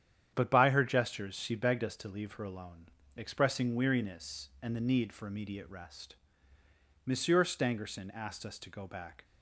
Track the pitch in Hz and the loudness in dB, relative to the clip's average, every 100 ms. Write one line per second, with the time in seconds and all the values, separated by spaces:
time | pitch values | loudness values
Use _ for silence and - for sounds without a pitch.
0 | _ _ _ - 120 131 135 135 123 127 | _ _ _ 0 6 8 8 6 4 2
1 | 117 - 98 - - 113 123 123 110 - | 2 -6 -8 -8 -6 0 2 2 -2 -6
2 | 104 98 104 - 101 92 90 85 85 - | -8 -6 -8 -8 -10 -8 -12 -16 -20 -20
3 | - - 110 - 135 - 123 117 131 127 | -20 -12 -10 2 2 4 0 2 4 2
4 | 104 87 - - - - 117 117 120 131 | 0 -8 -12 -12 -14 -10 -6 -2 2 2
5 | 107 - 104 104 104 98 85 92 87 - | 2 -6 -8 -6 -6 -8 -10 -14 -14 -16
6 | - - _ _ _ - _ _ _ _ | -20 -20 _ _ _ -20 _ _ _ _
7 | - 127 - 175 170 - 123 113 104 - | -4 -2 4 4 4 2 0 0 -4 -8
8 | 95 110 107 - 107 - 95 101 95 95 | -10 -8 -8 -8 -12 -12 -14 -12 -10 -10
9 | 82 - _ _ | -12 -14 _ _